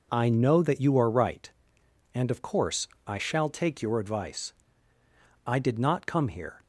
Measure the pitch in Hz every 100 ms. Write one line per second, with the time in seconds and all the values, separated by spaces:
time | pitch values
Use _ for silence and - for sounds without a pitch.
0 | _ 120 120 113 127 165 156 135 135 135
1 | 117 117 104 - - _ _ _ _ _
2 | _ 123 123 120 - 202 92 - - _
3 | - 101 - 156 151 - 170 139 110 117
4 | 98 107 85 - - _ _ _ _ _
5 | _ _ _ _ - 131 131 113 131 170
6 | - 170 131 85 76 -